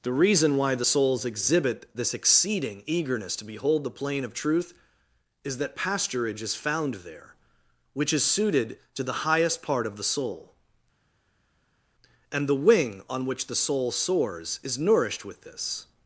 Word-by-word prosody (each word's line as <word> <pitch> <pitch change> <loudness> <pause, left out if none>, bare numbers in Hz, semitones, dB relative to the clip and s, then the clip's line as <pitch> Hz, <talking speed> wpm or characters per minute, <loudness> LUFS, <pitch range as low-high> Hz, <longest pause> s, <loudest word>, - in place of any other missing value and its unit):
The 125 - -3
reason 155 0 +5
why 135 -1 +2
the 125 -1 -1
souls 130 -1 +3
exhibit 125 - +1
this 120 0 -1
exceeding 180 - +4
eagerness 130 - -2
to - - -9
behold 140 +8 -1
the - - -4
plain 140 -1 -4
of 120 - -8
truth 170 +3 -1 0.7
is 135 -2 -5
that 145 - -5
pasturage 130 - -2
is 110 -1 -2
found 150 -3 -2
there, 95 -4 -17 0.6
which 150 +2 0
is 150 - +3
suited 200 - +2 0.2
to 135 - -4
the 130 +4 -4
highest 165 +1 +2
part 125 -6 -1
of 105 -1 -9
the 100 - 0
soul; - - -5 1.8
and 145 0 -2
the 140 -1 +2
wing 135 - +4
on 130 0 -4
which 130 -1 -4
the - - -8
soul 130 -4 +1
soars 85 - -1
is 130 -2 -2
nourished 195 +10 +2
with - - -15
this. 485 0 -6
135 Hz, 160 wpm, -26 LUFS, 120-160 Hz, 1.8 s, reason